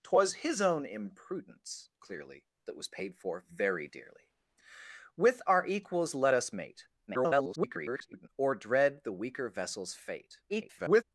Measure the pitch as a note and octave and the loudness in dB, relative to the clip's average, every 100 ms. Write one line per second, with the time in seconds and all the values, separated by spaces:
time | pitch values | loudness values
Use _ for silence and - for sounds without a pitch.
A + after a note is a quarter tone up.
0 | - F#3 F#3+ - D#4 A#3 G3 D#3+ C#3 G#2+ | 4 4 4 0 -4 0 0 0 -4 -8
1 | G2 F#2 - F#3 - - - - - _ | -10 -12 -10 -10 -10 -20 -14 -14 -16 _
2 | - E2 C2+ C#2+ _ _ - - - - | -12 -12 -12 -18 _ _ -12 -10 -12 -8
3 | F#3 - F#2+ F2 _ E2+ G2+ F2 D2 C2+ | -8 -6 -6 -6 _ 0 0 0 -6 -14
4 | - - _ _ _ _ - - - - | -20 -20 _ _ _ _ -20 -20 -18 -20
5 | - - A3 B3 - F#3 F3 G3+ - F3 | -18 4 4 4 2 4 4 -4 -2 -2
6 | E3 C#3 C3+ B2+ - G2 D2 - - _ | 0 2 4 4 2 -8 -10 -14 -20 _
7 | - G#2 B2+ C#3 C3+ - - E3+ D#3 C3+ | -6 0 4 4 2 -4 -4 -4 -6 -8
8 | - - - - C3+ A2+ G#2+ C3 C#3+ C#3+ | -10 -20 -16 -2 0 0 0 4 4 2
9 | A#2 F#2 A#2+ C3 A#2+ G2 F2+ - F#2 - | -8 -6 -6 -4 -6 -4 -6 -6 -10 -12
10 | - E2+ _ - _ G#3 - - F3+ G#3+ | -10 -12 _ -20 _ -6 -6 -8 4 4
11 | - | 6